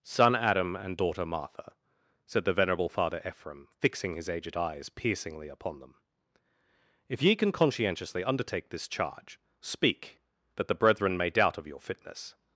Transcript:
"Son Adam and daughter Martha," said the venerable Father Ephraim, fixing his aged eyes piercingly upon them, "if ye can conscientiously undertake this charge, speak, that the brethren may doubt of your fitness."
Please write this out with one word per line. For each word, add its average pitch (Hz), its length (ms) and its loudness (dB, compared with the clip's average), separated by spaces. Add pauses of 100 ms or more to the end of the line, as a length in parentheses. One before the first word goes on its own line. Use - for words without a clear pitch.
"Son 120 320 6
Adam 95 400 2
and 95 220 -8
daughter 87 280 0
Martha," 82 480 -8 (520)
said 101 200 -2
the 95 80 4
venerable 90 360 2
Father 85 360 -2
Ephraim, 71 420 -12 (120)
fixing 95 360 -2
his 85 140 -8
aged 85 280 -6
eyes 78 320 -4
piercingly 80 580 -6
upon 73 320 -10
them, 65 160 -20 (1120)
"if 123 140 -4
ye 196 140 6
can 208 160 2
conscientiously 95 720 0
undertake 107 460 -4
this - 180 -10
charge, - 520 -6 (200)
speak, - 600 -2 (360)
that 101 120 -4
the - 80 0
brethren 101 420 4
may 87 120 0
doubt 98 280 4
of 76 100 -12
your 71 120 -14
fitness." - 560 -12 (200)